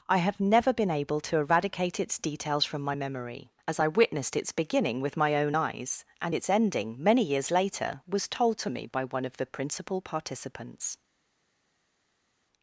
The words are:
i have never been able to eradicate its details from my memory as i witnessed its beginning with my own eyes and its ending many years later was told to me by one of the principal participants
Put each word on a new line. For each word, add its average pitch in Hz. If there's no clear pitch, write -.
i 190
have 180
never 220
been 214
able 151
to -
eradicate 175
its -
details 147
from 147
my 139
memory 131
as 160
i 156
witnessed 156
its -
beginning 156
with 139
my 151
own 147
eyes 139
and 165
its -
ending 147
many 214
years 139
later 180
was 196
told 226
to -
me 117
by 131
one 131
of 127
the 131
principal 175
participants -